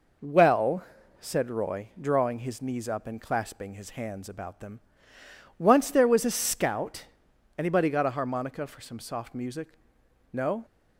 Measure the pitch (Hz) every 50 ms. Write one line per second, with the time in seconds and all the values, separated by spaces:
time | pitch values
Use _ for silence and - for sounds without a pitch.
0 | _ _ _ _ - 143 143 180 175 151 120 110 110 123 165 185 - - - -
1 | _ _ _ _ - - - 151 123 120 120 113 104 95 95 98 104 113 _ -
2 | 143 143 143 139 123 120 120 117 120 127 117 - 131 131 123 123 110 117 110 107
3 | - 117 113 110 - - 131 117 107 - - _ 101 98 98 101 101 - - -
4 | 117 110 101 95 95 101 95 104 95 90 90 _ - 101 104 117 _ _ _ _
5 | _ _ - - - - - - - - _ _ 165 190 247 285 269 - - 277
6 | 247 240 233 226 - 240 - - - - - - - 131 104 110 170 - - -
7 | - - _ _ _ _ _ _ _ _ _ - 156 175 165 185 165 156 139 147
8 | 143 135 120 143 131 127 127 127 127 135 - - 147 135 - - - - 120 110
9 | - - 135 117 113 - - 123 123 127 123 156 160 _ _ _ _ _ _ _
10 | _ _ _ _ _ _ - 127 131 147 196 226 226 _ _ _ _ _ _